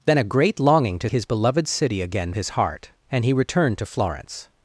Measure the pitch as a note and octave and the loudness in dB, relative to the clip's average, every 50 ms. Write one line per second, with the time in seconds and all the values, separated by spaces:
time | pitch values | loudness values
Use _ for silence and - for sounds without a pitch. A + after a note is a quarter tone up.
0 | _ - D#3 C#3+ A#2 G2 A#2+ C3 D3+ G3+ G#3+ - C3+ C#3+ D#3 D#3+ C3 G2+ F2+ F2 | _ 2 2 2 2 2 2 2 2 2 2 2 4 4 4 4 2 0 -2 -4
1 | - A2 - B2 G#2 - B2 G#2+ G#2+ A#2+ C3 E3 D#3+ - - - D#3 B2+ A2 F#2+ | -4 -2 -2 -2 -2 -2 -2 2 2 2 2 0 -2 -2 -2 -2 -2 0 0 -2
2 | F2+ F2 F#2+ G2+ F2 F2 F2+ G#2+ F#2 - - B2+ G#2 E2 D2 - - - _ _ | -4 -2 -4 -4 -4 -2 -4 -4 -6 -4 0 0 0 0 -2 -8 -16 -20 _ _
3 | _ _ - B2+ A2+ B2+ C3+ C3 C3 - - F3+ E3 C3 G#2 - G#2+ - - C3 | _ _ -2 0 2 2 2 2 0 0 2 2 2 2 0 -2 -6 -6 -2 -2
4 | G#2 F2+ E2 - - - - - - _ _ _ | -2 -2 -2 -8 -12 -14 -16 -16 -16 _ _ _